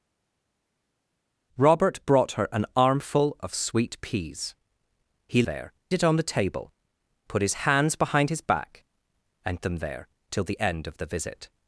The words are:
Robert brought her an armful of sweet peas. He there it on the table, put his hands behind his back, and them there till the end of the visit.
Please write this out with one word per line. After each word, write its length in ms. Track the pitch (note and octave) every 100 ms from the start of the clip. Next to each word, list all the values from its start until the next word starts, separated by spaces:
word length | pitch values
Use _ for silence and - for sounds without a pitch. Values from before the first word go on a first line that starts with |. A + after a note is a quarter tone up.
| _ _ _ _ _ _ _ _ _ _ _ _ _ _ _ -
Robert 480 | C#3+ E3 F#3+ -
brought 280 | - C3+ A2+
her 140 | - G2+
an 120 | A2 - B2+
armful 600 | B2+ C3+ - D3 D3 -
of 140 | -
sweet 460 | - - A#2 A#2 -
peas. 540 | - A2 D#2 C#2+ - - _ _ _ _ _ _ _
He 160 | B2
there 320 | G2+ C#2+ - _ _
it 100 | F3
on 140 | E3+ D#3+
the 60 |
table, 500 | D#3+ - F#2+ - - _ _ _ _ _ _
put 140 | G#2+
his 240 | G2 -
hands 300 | D3+ C#3 D3+
behind 340 | - D#3+ D3 D3
his 120 | D#3+
back, 440 | - E2 - - _ _ _ _ _ _
and 180 | F#2 E2+
them 140 | F#2 E2+
there 320 | D#2 B1+ - _ _
till 140 | -
the 160 | F2+ G2
end 260 | G#2+ E2 D#2+
of 100 | -
the 80 | D#2
visit. 420 | E2+ - - - _